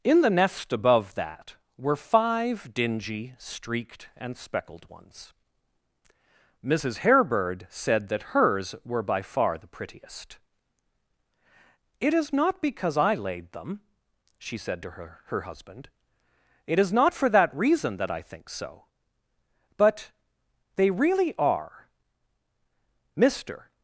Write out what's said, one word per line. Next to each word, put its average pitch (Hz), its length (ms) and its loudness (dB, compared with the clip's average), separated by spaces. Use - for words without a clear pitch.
In 320 180 6
the 247 100 4
nest 185 420 2
above 117 400 4
that - 440 -10
were 139 180 -2
five 226 760 0
dingy 113 640 -4
streaked - 800 -8
and 123 180 -10
speckled - 540 -8
ones. 87 420 -20
Missus 135 380 -2
Hairbird 113 720 2
said 110 380 -2
that 107 280 -6
hers 107 380 0
were 117 200 -4
by 98 180 -2
far 98 380 -2
the 92 100 -18
prettiest. - 720 -16
"It 302 140 2
is 330 180 0
not 311 300 0
because 180 340 -2
I 175 180 4
laid 90 380 -6
them," 151 300 -10
she - 180 -10
said 90 280 -6
to 90 80 -12
her 82 340 -16
her 104 160 -4
husband. 92 480 -16
"It 170 140 2
is 196 140 2
not 269 200 4
for 269 160 0
that 190 240 4
reason 151 440 0
that 95 140 -4
I 82 100 -6
think - 260 -16
so, - 380 -12
but 214 360 2
they 190 140 4
really 330 460 0
are." 95 540 -2
Mister. - 520 0